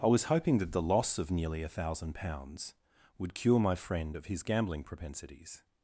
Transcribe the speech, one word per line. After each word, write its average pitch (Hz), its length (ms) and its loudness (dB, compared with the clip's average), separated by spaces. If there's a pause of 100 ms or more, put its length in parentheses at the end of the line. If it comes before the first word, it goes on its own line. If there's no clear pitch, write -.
I 113 40 4
was 117 160 6
hoping 160 340 4
that 90 140 0
the 90 100 2
loss 92 380 2
of 85 100 -4
nearly 80 320 0
a 80 80 -6
thousand 80 460 -6
pounds 76 580 -8 (460)
would 90 160 -6
cure 120 240 4
my 98 160 4
friend 80 420 -4
of 76 100 -10
his 95 160 -6
gambling 104 400 -2
propensities. 71 800 -12 (220)